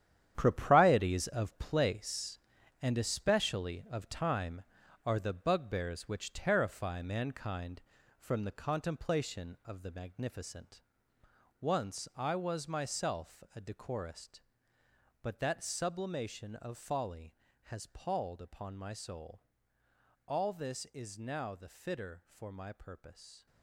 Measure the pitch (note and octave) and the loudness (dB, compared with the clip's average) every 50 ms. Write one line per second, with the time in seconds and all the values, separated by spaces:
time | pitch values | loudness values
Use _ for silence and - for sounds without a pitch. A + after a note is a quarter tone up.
0 | _ _ _ _ _ _ _ - - B2 - - - - C#3+ D3+ F3+ F#3 C#3 G#2+ | _ _ _ _ _ _ _ 6 6 6 6 6 6 10 12 12 12 12 10 8
1 | G2 F#2 F2+ F2+ - - - A#2+ G#2+ - - _ - - - D#3 C#3 G2+ F#2 G#2+ | 6 4 2 2 0 0 0 -2 -2 -2 -4 _ -8 0 4 4 4 4 2 0
2 | - - - - - - - - _ _ _ _ - - _ _ - B2+ A#2+ A#2 | -6 -6 -6 -4 -6 -8 -10 -14 _ _ _ _ -20 -20 _ _ 0 2 2 2
3 | A2 - - - - G3 G#3 G#3+ - - - G2+ F2 F2+ F2 F2+ - G#3+ C3+ A2 | 2 0 -2 2 4 6 6 6 4 2 0 0 -2 -2 -4 -6 -6 -6 -6 -6
4 | F#2+ _ - - D#3+ E3+ C#3 G#2 F2+ E2+ E2+ F#2 - _ _ - - - - _ | -6 _ -4 0 0 2 2 2 0 -2 -4 -8 -12 _ _ -20 -20 -20 -20 _
5 | _ A#2+ A2+ A2 F#2+ G#2 F#2+ F2+ _ D#3+ F#3 F3+ C#3 G#2 G2+ F#2 F2 F2 E2+ - | _ 2 2 2 2 0 -2 2 _ 4 4 4 2 -2 0 0 0 0 -2 -6
6 | - - G#2+ - - - _ - - F3 G#3 G3 B2+ G2+ - - G#2 F#2 F2 F2 | -4 -4 -4 -4 -4 -8 _ -2 2 4 4 6 4 2 0 -4 -2 -2 -2 -2
7 | F2 F2+ G2 A2+ B2 C#3 B2+ - - G#2+ F#2+ F2+ F2 F2 F2+ - - _ _ - | -2 -2 0 0 -2 -2 -4 -6 -4 -4 -4 -4 -4 -6 -8 -10 -14 _ _ -20
8 | _ - _ _ - - B2+ A2 G#2 G2 - - - C#3+ D3+ D#3 - E3+ D#3 - | _ -20 _ _ -2 -2 0 0 0 -2 -4 -4 -2 -2 -2 0 0 -4 -4 -2
9 | - - E3+ D#3 C#3 - - G2 F2+ E2+ F2 _ _ - G#2 F#2 F#2 F#2 E2 F2+ | 0 2 2 2 2 -2 -6 -6 -8 -8 -10 _ _ -12 -10 -8 -8 -8 -6 -6
10 | F2+ F#2 F2+ - B2 B2 - - E2+ - - F#2 F2+ _ - - _ _ _ _ | -8 -8 -6 -6 -6 -4 -4 -6 -10 -10 -10 -12 -16 _ -20 -20 _ _ _ _
11 | _ _ _ _ - _ _ _ _ _ _ _ - C#3+ F#3 E3+ A2 G2 - - | _ _ _ _ -20 _ _ _ _ _ _ _ 0 2 2 2 0 -2 -6 -8
12 | - - _ - B2+ D3 E3+ F#3 F3+ F3 E3+ E3 C#3 D#3 D#3+ D3+ C#3+ - - - | -10 -10 _ -2 -2 0 0 0 0 -2 -2 -2 -4 -4 -2 -2 -2 -2 -2 0
13 | - D#3 G#2 E2 D#2+ - - - - _ - A2+ G2 G#2+ G2+ - - - B2+ A2 | 0 0 0 -2 -6 -10 -16 -20 -20 _ -14 -12 -10 -10 -10 -10 -6 -4 -4 -2
14 | F2 E2 E2 - - - - - _ _ _ _ _ _ _ _ _ _ _ _ | -4 -4 -8 -12 -16 -18 -20 -20 _ _ _ _ _ _ _ _ _ _ _ _
15 | _ _ _ _ - A#2+ G#2 _ C3+ C#3+ E3 - - - - - F3 F3+ F3 F3+ | _ _ _ _ -6 -6 -4 _ -2 -2 -2 -2 -4 -6 -4 0 -2 -2 -2 -2
16 | F#3+ F#3+ F3+ C#3+ A#2 G#2+ - - A2+ G#2 G#2+ - - A#2+ A#2+ - - - D3 C3+ | -4 -4 -2 -4 -4 -4 -6 -10 -10 -10 -10 -8 -8 -10 -10 -10 -4 -2 0 0
17 | B2 G2 E2+ D#2+ D#2+ D#2+ _ _ _ _ _ _ _ - A#2 G#2 - - _ - | 0 -2 -4 -8 -12 -16 _ _ _ _ _ _ _ -10 -8 -8 -8 -12 _ -8
18 | - F3 F#3+ F3+ A2 F2 F2 E2+ F2 - - - G2+ G2 G2 G2 G2 G2+ G#2+ - | -2 -2 0 0 0 -4 -6 -10 -12 -16 -10 -10 -8 -8 -6 -6 -8 -8 -8 -8
19 | - - F#2 D#2+ D#2 - - - _ _ _ _ _ _ _ _ _ _ _ _ | -8 -10 -10 -10 -10 -14 -16 -20 _ _ _ _ _ _ _ _ _ _ _ _
20 | _ _ _ _ _ - C#3 E3 F#3+ G#3 G3 E3+ D3+ C3 B2+ - - - - C#3 | _ _ _ _ _ -2 -2 0 0 -2 -2 -4 -4 -4 -4 -6 -8 -10 -10 -10
21 | A#2+ G#2+ G2 G#2+ A2+ B2 C#3+ D#3 C3 G#2+ G2 F#2 F#2 D#2+ - - - F3+ F3+ C3+ | -10 -8 -8 -8 -6 -6 -4 -4 -4 -4 -6 -8 -12 -18 -18 -10 -6 -4 -4 -4
22 | G2+ F2 E2 E2 _ _ - - A2+ G#2 G2 F#2+ F#2+ G2+ G#2 - - - F2+ - | -4 -8 -8 -14 _ _ -16 -12 -10 -10 -8 -8 -8 -10 -10 -12 -12 -14 -14 -14
23 | - E2 F#2 - - - - - _ _ _ _ | -14 -20 -20 -18 -20 -20 -20 -20 _ _ _ _